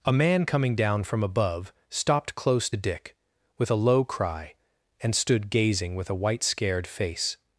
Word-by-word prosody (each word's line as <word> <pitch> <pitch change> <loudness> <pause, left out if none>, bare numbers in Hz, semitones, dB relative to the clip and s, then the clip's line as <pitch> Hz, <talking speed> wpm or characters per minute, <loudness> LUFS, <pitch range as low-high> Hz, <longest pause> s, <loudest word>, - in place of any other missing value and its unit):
A 130 - +2
man 170 +7 +4
coming 135 -5 +1
down 105 -2 +1
from 110 +3 -2
above 95 -3 -1 0.2
stopped 145 -2 +1
close 125 -4 +1
Dick, 100 -4 -6 0.4
with 120 -1 -1
a - - +4
low 125 +4 +4
cry, 80 - -5 0.4
and 115 -1 -1
stood 110 -2 +2
gazing 105 -6 +1
with 95 -1 -6
a 100 - -2
white 105 +5 -1
scared 90 -4 0
face. 85 -2 -3
105 Hz, 165 wpm, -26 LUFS, 95-125 Hz, 0.4 s, man